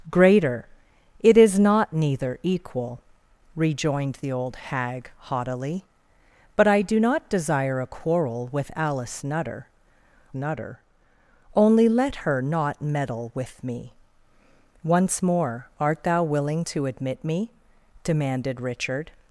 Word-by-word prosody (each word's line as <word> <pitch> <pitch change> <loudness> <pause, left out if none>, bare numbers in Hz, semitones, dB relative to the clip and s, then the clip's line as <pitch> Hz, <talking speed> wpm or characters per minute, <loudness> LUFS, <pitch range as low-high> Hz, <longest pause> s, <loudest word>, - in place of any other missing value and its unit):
"Greater 180 - +5 0.5
it 225 +1 +7
is 220 -4 +9
not 205 -2 +5
neither 135 -5 -1
equal," 125 -9 -4 0.5
rejoined 140 -4 -1
the 140 - -5
old 125 0 -5
hag, 125 -1 -6
haughtily; 130 +8 -6 0.7
"but 210 0 +6
I 205 0 +6
do 220 +2 +1
not 285 +8 +1
desire 140 -9 0
a 130 - -4
quarrel 130 -7 -3
with 140 -3 -4
Alice 145 -7 -4
Nutter 155 +4 -6 0.7
Nutter. 150 +3 -7 0.7
Only 220 +3 +7
let 255 +5 +1
her 140 -5 -1
not 145 0 -2
meddle 135 -6 -4
with 130 -2 -9
me." 120 -2 -9 0.9
"Once 180 +3 +2
more, 165 -9 -1
art 150 +1 -1
thou 170 -1 +2
willing 150 +1 -1
to 150 -3 -3
admit 130 +2 -6
me?" 180 +9 -3 0.5
demanded 135 -6 -2
Richard. 130 +4 -5
150 Hz, 120 wpm, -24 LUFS, 130-180 Hz, 0.9 s, is